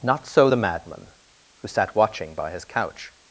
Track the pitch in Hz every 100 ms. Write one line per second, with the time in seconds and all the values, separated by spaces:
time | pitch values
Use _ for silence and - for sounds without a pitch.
0 | 120 143 - - 135 123 101 85 82 -
1 | - _ _ _ _ _ 104 - 95 -
2 | 107 - 80 78 76 87 - 120 95 -
3 | - _ _